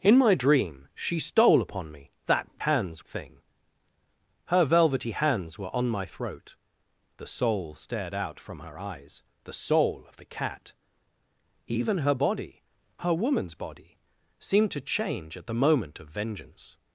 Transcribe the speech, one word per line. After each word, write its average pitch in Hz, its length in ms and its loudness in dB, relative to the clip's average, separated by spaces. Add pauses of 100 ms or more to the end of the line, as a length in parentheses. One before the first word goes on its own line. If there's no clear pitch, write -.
In 226 160 8
my 240 160 6
dream 120 600 2
she - 240 -4
stole 190 420 4
upon 85 300 -6
me, 71 200 -18 (140)
that 139 320 0
hands 104 500 -2
thing! 73 320 -10 (1080)
Her 180 200 4
velvety 139 460 4
hands 101 460 -2
were 95 160 -6
on 123 140 0
my 104 160 -2
throat. 95 520 -10 (600)
The 85 100 -12
soul 98 480 -2
stared 95 400 -6
out 95 240 -6
from 85 220 -12
her 78 180 -12
eyes, 82 440 -10 (220)
the - 100 -10
soul 104 520 0
of - 120 -20
the - 80 -20
cat! - 480 -8 (920)
Even 180 320 -2
her 143 160 2
body, 131 480 -2 (380)
her 175 140 0
woman's 175 400 0
body, - 440 -12 (400)
seemed 208 340 2
to 139 100 -6
change 95 560 -4
at 85 80 -12
the 113 80 -4
moment 120 440 2
of 78 120 -14
vengeance. 90 680 -8 (180)